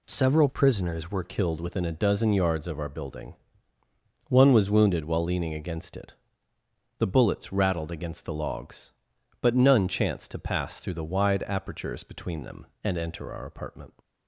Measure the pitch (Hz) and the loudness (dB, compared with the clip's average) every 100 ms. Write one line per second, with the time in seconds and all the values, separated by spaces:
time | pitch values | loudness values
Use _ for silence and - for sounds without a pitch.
0 | - - 131 151 143 - 139 104 87 82 | -4 0 2 4 2 4 2 4 0 -2
1 | 82 98 87 - 90 80 85 98 87 82 | -4 -4 -4 -2 0 0 -4 -2 -2 0
2 | 101 101 110 101 85 80 82 73 73 78 | 0 2 2 4 2 0 -4 -6 -6 -6
3 | 69 62 57 - _ _ _ _ _ _ | -8 -10 -14 -16 _ _ _ _ _ _
4 | _ _ _ 127 139 120 98 107 107 85 | _ _ _ 6 8 6 6 4 4 2
5 | 76 82 85 90 82 78 78 82 - - | 0 0 0 0 -2 -4 -6 -6 -8 -14
6 | - _ _ _ _ _ _ _ _ _ | -16 _ _ _ _ _ _ _ _ _
7 | 104 123 113 - - 98 95 87 78 82 | 2 4 4 2 -4 0 2 0 -4 -6
8 | 82 80 - 78 76 58 64 - - _ | -8 -8 -6 -4 -4 -6 -10 -16 -20 _
9 | _ _ _ _ 123 123 131 127 92 - | _ _ _ _ 0 4 4 4 2 0
10 | 98 64 - 85 - 87 71 - - 82 | -2 -4 -10 -10 -4 -4 -4 -8 -8 -6
11 | 80 95 101 98 - 98 - - 71 62 | -4 0 0 0 -2 -6 -6 -8 -8 -8
12 | - - - 82 60 50 - _ 107 87 | -12 -10 -6 -6 -8 -12 -18 _ -4 -2
13 | 82 - 67 53 67 - - - 73 _ | -4 -6 -10 -10 -12 -10 -12 -10 -18 _
14 | _ _ | _ _